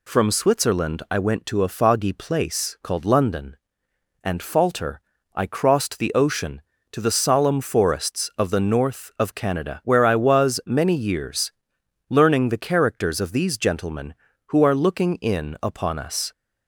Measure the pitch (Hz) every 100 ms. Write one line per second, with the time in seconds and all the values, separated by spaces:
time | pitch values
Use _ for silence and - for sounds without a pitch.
0 | - 127 107 - - 233 127 90 80 80
1 | - 101 98 110 - 104 92 - 113 117
2 | 101 92 - 165 - - - - - 87
3 | 85 135 127 80 69 - _ _ _ _
4 | _ _ 95 87 - 156 180 - 76 73
5 | _ _ _ - 95 - 135 143 - -
6 | 117 123 147 - 82 69 _ _ _ -
7 | 110 - - 135 143 139 - 123 95 73
8 | - - - - 98 101 98 117 131 127
9 | - - 107 - 104 85 73 69 - 123
10 | 117 113 127 135 139 123 - 127 180 165
11 | 107 85 65 - - _ _ _ _ _
12 | _ 131 156 139 123 113 - 175 131 _
13 | 87 78 90 117 185 135 104 80 85 76
14 | 71 - _ _ _ 151 147 139 175 -
15 | 180 175 113 92 76 76 104 - 90 78
16 | 73 - - _ _ _